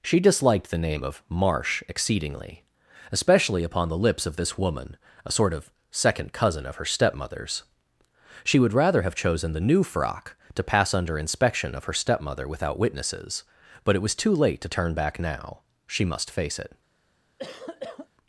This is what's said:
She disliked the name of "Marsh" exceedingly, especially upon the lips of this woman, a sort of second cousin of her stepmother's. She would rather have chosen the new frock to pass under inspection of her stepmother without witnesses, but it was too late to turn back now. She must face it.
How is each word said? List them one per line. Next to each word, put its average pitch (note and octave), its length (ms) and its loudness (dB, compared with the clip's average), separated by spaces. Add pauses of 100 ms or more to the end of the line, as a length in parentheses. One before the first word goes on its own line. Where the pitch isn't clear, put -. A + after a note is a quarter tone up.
She - 160 4
disliked C3 520 4
the E2+ 80 0
name D#2 240 -2
of C#2 260 -6
"Marsh" E2 580 0
exceedingly, - 760 -4 (480)
especially A2+ 520 4
upon E2+ 260 0
the D#2+ 80 -2
lips G#2 280 2
of D#2 100 -4
this - 220 -4
woman, D#2 400 -4 (280)
a - 60 -6
sort G2 220 2
of D2 180 -10 (200)
second - 420 0
cousin D#2+ 320 0
of C2+ 120 -10
her - 80 -8
stepmother's. - 800 -2 (800)
She - 140 4
would A#2+ 160 6
rather D3 300 4
have F2 120 -2
chosen E2 360 0
the D#2+ 80 -4
new D3+ 240 4
frock - 520 -4 (200)
to - 80 -2
pass G2+ 320 2
under E2 220 -2
inspection D#2 580 -2
of C#2 100 -10
her - 80 -6
stepmother C#2+ 540 -4
without D2 320 -4
witnesses, - 640 -4 (400)
but G3 120 4
it F#2 60 2
was G#2+ 140 -2
too A3 180 2
late C#3+ 280 2
to - 80 -8
turn E2+ 260 0
back D2+ 240 -2
now. - 400 -6 (260)
She - 200 -4
must - 260 -4
face F2+ 260 -4
it. - 180 -12 (1500)